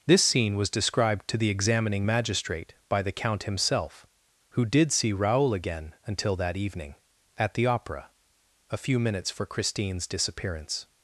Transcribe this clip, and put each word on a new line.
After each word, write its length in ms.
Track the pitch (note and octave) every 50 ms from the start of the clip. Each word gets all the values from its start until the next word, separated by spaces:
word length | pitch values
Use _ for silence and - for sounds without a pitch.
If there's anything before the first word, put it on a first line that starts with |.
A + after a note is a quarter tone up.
| _
This 160 | - E3+ F#3+ -
scene 320 | - - C3+ A2+ G#2 G#2
was 140 | G2+ G#2 -
described 580 | - A2 - - - C3 A#2 A2 G#2+ G2 -
to 100 | - -
the 120 | A#2 A2+ G#2
examining 580 | G2+ F#2+ G2+ A2+ A2+ A2+ A2+ G#2+ G#2 G2 G2+
magistrate 680 | G#2 A2 A#2+ A#2 A2+ G2 - - - F2 D#2+ - - - _ _
by 140 | _ G#2 G2+
the 100 | G2 G2
count 320 | - - - A#2 A2 G2+ -
himself, 640 | A2 G2 F2+ - - C#3+ A2+ E2 D2 - - - _ _ _ _ _ _ _ _ _
who 160 | - - B2
did 260 | G#2+ C3+ C#3+ E3 D3+
see 220 | - - - A2 G2+
Raoul 400 | F#2+ G2+ G2+ A#2 C3+ C#3+ C3 G#2+
again 400 | F#2 F2 F#2+ E2 D#2+ D#2+ D#2+ - _ _
until 300 | - G#2 - - G#2+ F#2+
that 200 | F2+ F2+ F2 F2
evening, 380 | F#2+ G2+ G2 - F2+ D2+ C#2+ C#2+ _ _ _ _ _ _ _ _
at 160 | - A2 G#2 _
the 120 | - A#2
Opera, 440 | B2 A#2+ A#2 _ - D#2 C#2+ - - _ _ _ _ _ _ _ _ _ _ _ _
a 80 | -
few 220 | - - - C3 A#2+
minutes 300 | A#2 A#2 G#2 F#2 F2 -
for 160 | - - G#2
Christine's 640 | - - - G#2 - - - G#2 F#2+ F#2 F2+ -
disappearance. 760 | - G2 F#2 - - - - - G2 E2+ D#2 D2+ - - - - _ _ _